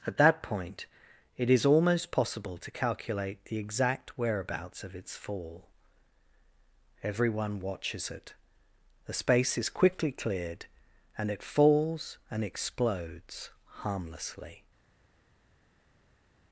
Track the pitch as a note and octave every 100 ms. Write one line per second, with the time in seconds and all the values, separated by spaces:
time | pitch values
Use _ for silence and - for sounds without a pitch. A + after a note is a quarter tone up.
0 | - G2+ D3+ - - G2+ F2+ G2+ - -
1 | - - _ - A#2+ B2+ C#3 D3+ F3 F3
2 | - - A#2 - F#2+ F2 - - B2 A2
3 | - G2+ G2 - - A2 G#2 G#2 B2+ C3+
4 | - - A#2 G#2 F2 D#2+ F2 - F#2+ F#2
5 | - - - G2+ E2 E2+ - _ _ _
6 | _ _ _ _ _ _ _ _ _ _
7 | G#2 G2+ A#2 G#2+ G#2+ G2+ F#2+ F#2 - F#2+
8 | - E2 - - _ _ _ _ _ _
9 | - - - B2 - - - - F#3 -
10 | D#3 - A2+ F#2 F2 E2+ - - - -
11 | _ - G#2 G2+ - - D3 D3+ D#3+ D#3+
12 | - - _ A2 G#2+ - - - A#2+ F#2+
13 | E2 E2 - - - - _ - G#2+ G2
14 | E2 E2 - - E2 - _ _ _ _
15 | _ _ _ _ _ _ _ _ _ _
16 | _ _ _ _ _